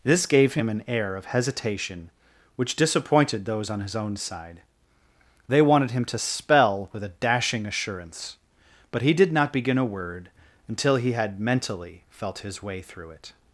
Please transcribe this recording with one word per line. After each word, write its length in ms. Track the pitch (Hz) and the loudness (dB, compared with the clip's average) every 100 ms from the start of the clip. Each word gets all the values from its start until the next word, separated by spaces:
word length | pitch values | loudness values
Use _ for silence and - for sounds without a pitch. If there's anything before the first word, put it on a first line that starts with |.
This 220 | 123 175 | 2 2
gave 300 | - 139 135 | 4 6 6
him 140 | 120 113 | 2 -2
an 140 | 107 - | -4 -4
air 280 | 120 101 | -4 -2
of 100 | 95 | -6
hesitation 840 | - 123 123 - 117 101 - 90 82 _ _ _ _ | -2 -2 -2 -4 -6 -4 -8 -10 -16 _ _ _ _
which 200 | - 123 | -6 -4
disappointed 720 | - - 165 - 147 143 107 | 0 0 0 4 4 4 0
those 240 | 98 110 104 | -4 -4 -4
on 100 | 104 | -6
his 160 | 101 | -4
own 200 | 110 107 | -4 -4
side. 460 | 101 - 87 82 85 _ _ _ _ _ _ _ _ - | -6 -8 -10 -14 -18 _ _ _ _ _ _ _ _ 2
They 140 | 139 | 6
wanted 300 | 147 147 131 | 8 6 4
him 140 | 123 | 0
to 140 | 117 113 | -2 -4
spell 720 | - - - 147 113 98 95 | -4 -8 4 6 6 2 -6
with 100 | 107 | -8
a 100 | 101 - | -10 -2
dashing 460 | 117 123 - 117 104 | 0 2 0 -4 -4
assurance. 720 | - - 95 85 - - - _ _ _ _ _ | -6 -6 -8 -12 -14 -14 -16 _ _ _ _ _
But 100 | 120 | 0
he 120 | 131 | 2
did 180 | 165 190 | 4 4
not 200 | 156 143 | 4 0
begin 260 | 135 123 131 | 0 0 0
a 60 | |
word 460 | 127 98 87 90 90 _ _ _ - | 0 -4 -8 -12 -16 _ _ _ -12
until 280 | 110 143 135 | -2 2 2
he 160 | 123 | 0
had 280 | 117 107 98 | 0 -4 -2
mentally 640 | 110 127 - 95 87 90 _ | 0 0 -2 -8 -10 -18 _
felt 300 | - 104 - | -10 -8 -8
his 220 | 104 95 | -12 -10
way 200 | 104 95 | -10 -10
through 280 | 90 - 82 | -12 -16 -18
it. 220 | 80 - _ _ | -18 -20 _ _